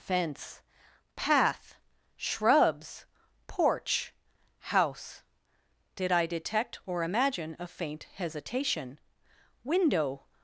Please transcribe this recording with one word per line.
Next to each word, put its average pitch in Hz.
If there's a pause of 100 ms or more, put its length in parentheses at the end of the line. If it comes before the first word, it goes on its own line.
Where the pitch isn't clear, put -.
"Fence." 180 (520)
"Path." 247 (420)
"Shrubs." 208 (400)
"Porch." - (580)
"House." 165 (760)
Did 185
I 175
detect 175
or 175
imagine 185
a 175
faint 156
hesitation? 156 (640)
"Window." 214 (200)